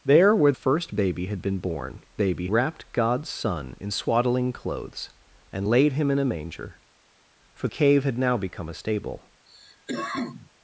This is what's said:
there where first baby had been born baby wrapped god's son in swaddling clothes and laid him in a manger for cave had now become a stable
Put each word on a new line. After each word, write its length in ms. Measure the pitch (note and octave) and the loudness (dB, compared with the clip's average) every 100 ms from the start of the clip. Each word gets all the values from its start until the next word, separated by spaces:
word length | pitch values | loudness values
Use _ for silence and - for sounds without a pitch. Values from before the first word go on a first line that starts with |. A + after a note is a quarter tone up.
there 320 | C3+ D3+ G3 | 6 6 8
where 160 | G#3+ D3 | 6 4
first 460 | C3 C3 D#3+ - G#2+ | 4 0 0 0 0
baby 300 | G2 E2+ F#2 | 0 0 -4
had 140 | G2+ | -4
been 180 | G2 F#2+ | -2 -2
born 440 | F2+ D#2 B1+ - _ - | -4 -4 -6 -12 _ -2
baby 300 | G2 E2+ | 0 0
wrapped 400 | F2+ A2 C#3 - - | 0 0 0 -4 -6
god's 360 | - A2+ B2+ C#3+ | -2 0 0 -4
son 460 | - A2 E2+ C2+ - | -6 -4 -4 -6 -8
in 100 | G2+ | -8
swaddling 600 | - - A#2 B2 B2+ B2+ | -4 0 2 2 0 -2
clothes 560 | A#2+ F#2 C2+ - - - _ _ - _ | -4 -6 -6 -8 -12 -16 _ _ -20 _
and 180 | G2 G2+ | -4 2
laid 260 | A#2+ D3 | 4 4
him 180 | C#3 C#3+ | 2 0
in 80 | C#3 | 0
a 80 | C#3 | 0
manger 520 | E2+ E2 - - - _ _ _ _ _ _ _ | -2 -8 -10 -14 -16 _ _ _ _ _ _ _
for 120 | - | -8
cave 400 | A#2+ - C#3+ C#3+ | -6 2 4 4
had 120 | C3+ A#2+ | 2 0
now 200 | B2+ A#2+ | 0 0
become 320 | F#2+ - D#2+ | -4 -6 -10
a 40 | |
stable 560 | E2+ - G#2+ C2 A#1 _ _ _ - - _ - C#5 C6+ - - - - _ | -6 -4 -4 -4 -10 _ _ _ -20 -20 _ -10 -8 -6 -6 -6 -10 -20 _